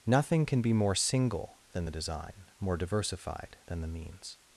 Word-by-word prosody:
Nothing 150 Hz, +6 st, +5 dB
can 130 Hz, -5 st, +3 dB
be 115 Hz, -1 st, +4 dB
more 100 Hz, -3 st, +4 dB
single 125 Hz, +1 st, +2 dB, 0.2 s
than 90 Hz, -2 st, -3 dB
the 85 Hz, -, -4 dB
design; 80 Hz, -1 st, -6 dB, 0.3 s
more 95 Hz, -3 st, 0 dB
diversified 95 Hz, +5 st, -3 dB
than 85 Hz, -1 st, -6 dB
the 80 Hz, -, -6 dB
means. 85 Hz, +2 st, -11 dB
95 Hz, 170 wpm, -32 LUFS, 85-120 Hz, 0.3 s, Nothing